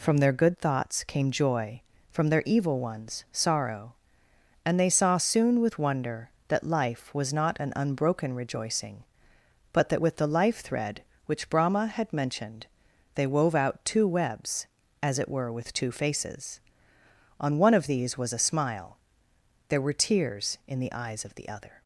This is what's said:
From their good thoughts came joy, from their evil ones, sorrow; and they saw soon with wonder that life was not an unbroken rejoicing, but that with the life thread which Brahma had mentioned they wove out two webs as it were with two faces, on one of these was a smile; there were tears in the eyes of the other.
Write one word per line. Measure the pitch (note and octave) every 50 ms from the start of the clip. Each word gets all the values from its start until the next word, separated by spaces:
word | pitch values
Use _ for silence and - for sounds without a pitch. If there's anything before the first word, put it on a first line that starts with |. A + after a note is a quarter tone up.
From | - - D3+
their | C#3+ C#3 C#3 C3
good | B2+ E3 F3 F3+ _
thoughts | - D#3 C3+ C3 - - - - -
came | - - D3 C#3 C3+
joy, | B2+ - D3 C3+ B2 A#2 A2 G#2 A2+ - _ _ _ _ _ _
from | - - D#3+ D#3
their | D#3 D#3 -
evil | C#3+ G#3+ A#3 F#3 E3 C#3 B2+
ones, | B2 A#2 A2 A2 A2 A2+ - - - _
sorrow; | - - - F3+ D#3+ D3 C3+ A#2 A2 G2+ G#2+ A#2 - _ _ _ _ _ _ _ _ _ _ _ _ _ _
and | E3 F3 F3+
they | F#3 F#3
saw | F3 - G3 F3+ F3+ E3+
soon | - - - A3+ A3+ A#3+ A#3+ A#3+
with | A#3 A3+ -
wonder | - D3+ C#3+ C3+ C3 B2 A#2+ A#2 A2+ A#2 - _ _ _
that | _ D3+ - -
life | D3+ E3 D#3 C3+ A#2+ A#2 - - - -
was | C#3+ C#3 C3
not | C#3+ D#3 D#3 D#3+ - -
an | D3 C#3 -
unbroken | - C#3 C#3+ C3+ - D3+ E3 F#3 - - C3 B2+
rejoicing, | B2 B2 A#2 - A#2+ A2 A2 - - - G#2+ G2+ G#2 - _ _ _ _ _ _ _ _ _ _ _ _ _ -
but | E3 D3+ -
that | D#3+ -
with | E3 E3 -
the | - D#3
life | D3 D3+ E3 F#3+ A3+ A3+ -
thread | - - C3 A#2+ A2 G#2 G#2 - - _ _ _ _
which | - D3+ - - -
Brahma | - D#3+ E3 F3 G3 G3+ A3
had | A3 - - A3 - -
mentioned | D3 C3+ B2+ - - A#2 G#2+ A2+ A2 - _ _ _ _ _ _ _ _ _ _
they | - C#3
wove | C3+ C#3 D3 D#3 E3+ D#3+
out | D3+ C3+ C3+ - - _
two | - - A3 G#3+
webs | F#3+ E3 F3+ E3 B2 G#2+ - - - - - - _ _ _ _ _ _ _
as | - D3 C3
it | C3+ - -
were | C#3 C3+ B2+ A#2+
with | A#2 A#2 A#2 - -
two | - C3+ B2
faces, | - - D3 D3+ C#3+ - - - - - - - - - _ _ _ _ _ _ _ _ _ _ _ _ _ _ _ _
on | C#3+ D3 D3
one | D3 F#3 A3+ A#3
of | F#3+ C#3+
these | D3 C#3+ B2+ B2 B2 - -
was | B2 A#2 A#2+
a | A2+ - -
smile; | - D#3+ C#3+ B2+ A2+ G2 F2 - - _ _ _ _ _ _ _ _ _ _ _ _ _ _ _
there | D3+ C#3+
were | C3+ D3 D3
tears | - - - A3 G3 D#3+ A#2 G#2 G2+ - - - _ _
in | - C3+ B2+
the | B2+ A#2+ -
eyes | A#2+ A#2+ A2+ A2 G#2+ -
of | G2+ -
the | - - -
other. | G#2+ G2+ - - - - _